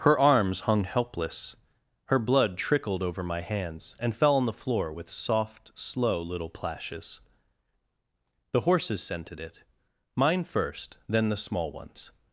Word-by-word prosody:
Her 150 0 +7
arms 125 -10 +5
hung 105 -2 +3
helpless; 105 -6 0 0.5
her 135 - +4
blood 115 -6 +3
trickled 100 -10 0
over 90 +1 -3
my 85 -1 -3
hands, 85 -3 -5
and 120 -1 -1
fell 145 +4 +6
on 130 -2 +3
the - - 0
floor 115 -7 -2
with 85 +1 -11
soft, 110 +1 -2
slow 120 -8 0
little 85 -1 -5
plashes. - - -6 1.3
The - - +4
horses 160 - +2
scented 85 -2 -5
it - - -12 0.5
mine 160 +7 +3
first, - - -4
then 110 0 +3
the 105 - +1
small 100 - -3
ones. - - -8
110 Hz, 145 wpm, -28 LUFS, 90-130 Hz, 1.3 s, Her